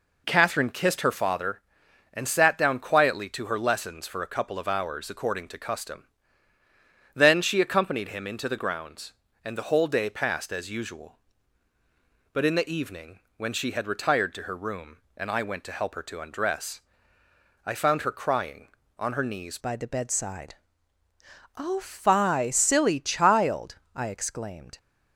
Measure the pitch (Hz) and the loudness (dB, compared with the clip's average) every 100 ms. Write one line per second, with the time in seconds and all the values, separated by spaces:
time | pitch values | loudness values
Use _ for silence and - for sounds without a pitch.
0 | _ _ - - - - 127 - 185 - | _ _ 2 4 6 4 0 2 0 2
1 | 131 - 98 90 90 101 _ _ _ _ | 0 2 -2 0 -4 -6 _ _ _ _
2 | _ - 127 - 160 156 147 127 - 156 | _ -8 -2 6 6 6 0 0 4 6
3 | 147 101 101 - 107 110 117 110 92 82 | 6 2 -8 -8 -4 0 0 0 -4 -10
4 | - 95 87 - 120 95 92 98 87 76 | -10 -8 -4 -4 -4 -4 -2 -2 -2 -8
5 | - 101 120 95 85 - - 113 - 78 | -10 -6 -4 -4 -6 -12 -8 -8 -8 -14
6 | _ _ _ _ _ _ _ _ _ _ | _ _ _ _ _ _ _ _ _ _
7 | _ - 147 165 170 196 180 190 190 127 | _ 8 8 8 2 2 4 2 2 -4
8 | 92 101 98 113 127 120 104 82 80 76 | -4 -8 -8 -6 -6 -4 -4 -4 -10 -16
9 | - _ _ _ 110 113 - 156 160 135 | -18 _ _ _ -10 -8 0 2 4 0
10 | 107 - 127 80 - 92 87 110 113 80 | 0 -2 -2 -2 -6 -8 -6 -8 -8 -12
11 | 76 _ _ _ _ _ _ _ _ _ | -18 _ _ _ _ _ _ _ _ _
12 | _ _ _ 139 151 165 160 165 127 90 | _ _ _ 0 2 2 0 -4 -6 -10
13 | 80 92 _ _ 113 120 127 120 104 104 | -16 -20 _ _ -6 -4 -2 -2 -4 -2
14 | - 139 92 - 87 90 104 95 76 78 | 2 2 2 -4 -10 -6 -6 -8 -12 -20
15 | _ - 101 113 104 92 - - 101 87 | _ -10 -4 -2 -2 -6 -8 -6 -4 -4
16 | - 85 80 87 107 76 - - _ _ | -10 -12 -10 -2 -2 -2 -6 -12 _ _
17 | _ _ _ _ _ _ - 113 151 151 | _ _ _ _ _ _ -8 0 2 2
18 | 135 - - 127 82 69 - _ _ - | -2 -4 0 0 -2 -12 -20 _ _ -6
19 | 113 123 127 101 87 - 123 120 120 127 | -4 -2 -4 -6 -10 -8 -8 -6 -4 -6
20 | 120 - 104 92 71 - _ _ _ _ | -2 -4 -4 -10 -14 -18 _ _ _ _
21 | _ _ - - - - 311 381 - - | _ _ -20 -20 -20 -10 -4 -4 -6 0
22 | 208 196 196 147 120 - - 185 277 143 | 4 4 4 2 0 2 4 4 4 0
23 | - - 170 220 165 82 58 - _ - | -4 4 8 8 4 0 -6 -18 _ -6
24 | 117 98 - - 110 87 64 - _ _ | -6 -4 -6 -6 -8 -10 -16 -20 _ _
25 | _ | _